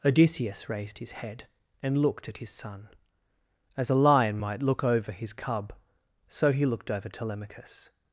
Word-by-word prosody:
Odysseus 140 -7 +4
raised 105 -1 -7
his - - -10
head - - -11 0.4
and 135 +1 +1
looked 145 - 0
at 110 - -10
his 120 - -8
son. 105 0 -7 0.9
As 130 -2 -2
a 130 - +4
lion 135 -6 +6
might 105 +5 -5
look 135 0 +1
over 115 -4 +2
his 105 +2 -8
cub 110 -2 -5 0.5
so 145 -2 +2
he 140 +1 +2
looked 115 -3 -3
over 100 -2 -4
Telemachus. 105 -2 -9
115 Hz, 160 wpm, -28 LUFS, 105-135 Hz, 0.9 s, lion